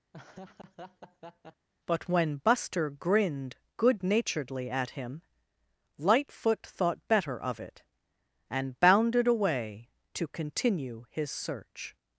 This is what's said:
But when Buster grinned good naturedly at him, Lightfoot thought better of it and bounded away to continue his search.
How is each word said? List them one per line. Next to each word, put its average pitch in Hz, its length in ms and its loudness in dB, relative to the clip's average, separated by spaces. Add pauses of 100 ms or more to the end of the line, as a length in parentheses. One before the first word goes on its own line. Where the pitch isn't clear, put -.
(1800)
But 170 220 0
when 165 300 2
Buster 170 540 2
grinned 143 640 -2 (200)
good 226 280 2
naturedly 139 680 -2
at 127 200 -2
him, 135 320 -8 (760)
Lightfoot 220 680 0
thought - 460 -4
better 151 320 0
of 123 180 -4
it - 260 -14 (680)
and 131 300 -4
bounded 226 460 6
away 131 600 0 (240)
to 165 140 -4
continue 147 840 -4
his 151 220 -4
search. - 640 -10 (240)